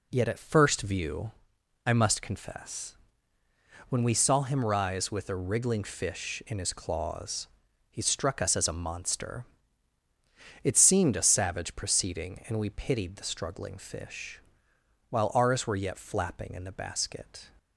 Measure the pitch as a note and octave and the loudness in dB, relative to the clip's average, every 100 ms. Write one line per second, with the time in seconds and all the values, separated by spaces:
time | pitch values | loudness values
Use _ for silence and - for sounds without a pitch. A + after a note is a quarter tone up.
0 | _ B2 A2+ - - D#3 C#3+ - G2+ F#2+ | _ 0 0 -2 2 6 6 4 0 -2
1 | D#2 D#2+ A2 - _ _ _ _ B2 A#2+ | 0 -4 -8 -10 _ _ _ _ 2 4
2 | G#2+ - - G2 - - - - - - | 4 2 -2 -8 -8 -14 -12 -12 -12 -16
3 | _ _ _ _ _ _ _ - - B2+ | _ _ _ _ _ _ _ -20 -4 0
4 | A#2+ A2+ - C#3 B2+ C#3 A2 G2+ F#2+ F#2 | 2 4 4 4 2 0 2 2 2 -2
5 | - G#2 - F#2 F2+ A2+ B2 A2 F#2+ - | -2 -4 -2 -4 0 0 2 0 -2 -4
6 | F2 - - - - G#2 F2 - - D#2+ | -4 -4 -8 -8 -6 -4 -4 -6 -4 -2
7 | D#2+ - - - - _ _ _ _ - | -2 -6 -6 -8 -8 _ _ _ _ -2
8 | - - C#3+ - G#2 G2+ F#2 E2+ E2+ F2 | 0 2 0 2 2 2 2 -2 -4 -4
9 | - - - - B2 _ _ _ _ _ | -4 -4 -4 -8 -12 _ _ _ _ _
10 | _ _ _ _ - - C3+ - - F#3+ | _ _ _ _ -20 -2 2 6 6 8
11 | E3+ F#2+ - - F#2 F2 F2 - - - | 4 4 4 4 2 -2 -8 -8 0 0
12 | F#2+ F2 F2 G2 - A2 G#2+ - - A#2+ | 0 -4 -8 -10 -6 -2 -2 -4 -2 -2
13 | F#2 G2 - - E2 - G2 F#2 - - | -2 -8 -8 -6 -6 -8 -10 -12 -12 -12
14 | - - - - _ _ _ _ _ _ | -10 -12 -12 -14 _ _ _ _ _ _
15 | _ A#2+ G#2+ B2 B2 B2+ - G2 G2 - | _ 0 4 6 4 4 0 0 -2 -6
16 | - G#2 F2+ - - F#2 F#2 G2 F#2+ - | -4 -2 -2 -4 -10 -8 -10 -8 -8 -4
17 | - - - - - _ _ | -6 -6 -14 -18 -20 _ _